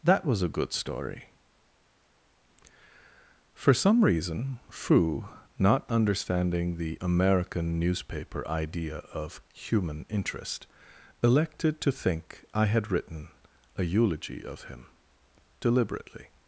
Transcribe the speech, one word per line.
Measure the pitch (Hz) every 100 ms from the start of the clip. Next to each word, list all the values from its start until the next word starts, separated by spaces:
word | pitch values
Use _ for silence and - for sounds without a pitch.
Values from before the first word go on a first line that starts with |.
That | 151 196
was | 165 104
a | 87
good | 80 69
story. | - - 64 65 50 - _ _ _ _ _ _ _ _ _ _ _ _ _ - _ - - - - _ _ _
For | - -
some | 127 190 233
reason | 180 82 90 85 135 123 -
Fu, | - - 139 82 71 98 - - -
not | 95 135 -
understanding | 117 107 98 - 90 90 87 87 85
the | 80 -
American | 90 87 95 92 87 87 82 82
newspaper | 85 87 - 78 76 76 -
idea | 80 80 85 80 76 -
of | 80 78 - _
'human | - - 110 87 76 -
interest,' | 104 95 - - - - _ - - - _
elected | 120 131 160 - 156 151
to | 143
think | - - 82 - - -
I | 107 107
had | 110 107
written | 92 - 80 78 _ _ _ _
a | -
eulogy | 87 98 113 78 - -
of | - 67
him | - 62 62 _ _ _ _ _ _ _
deliberately. | 120 123 113 - - - - _